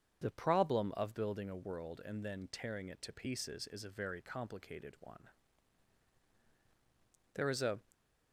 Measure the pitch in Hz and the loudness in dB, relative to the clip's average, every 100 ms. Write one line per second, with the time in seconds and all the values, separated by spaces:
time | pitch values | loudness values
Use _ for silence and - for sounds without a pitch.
0 | _ _ 120 - 156 175 170 117 101 - | _ _ -2 2 6 6 8 6 4 2
1 | 107 113 104 101 98 95 90 87 82 85 | 0 2 0 0 -2 -4 -4 -4 -4 -6
2 | - 104 104 98 95 - 117 104 92 - | -6 -4 -2 -4 -6 -4 -4 -2 -4 -8
3 | - - 135 123 - 60 - 101 104 98 | -10 -6 -4 -2 -4 -6 -6 -8 -8 -2
4 | 98 87 - 127 113 98 - 82 71 - | -2 -2 -6 -6 -4 -8 -8 -10 -10 -12
5 | - - - _ _ _ _ _ _ _ | -16 -16 -20 _ _ _ _ _ _ _
6 | _ _ _ _ _ _ _ _ _ _ | _ _ _ _ _ _ _ _ _ _
7 | _ _ _ - 143 123 123 104 _ _ | _ _ _ 2 2 4 2 2 _ _
8 | _ _ _ | _ _ _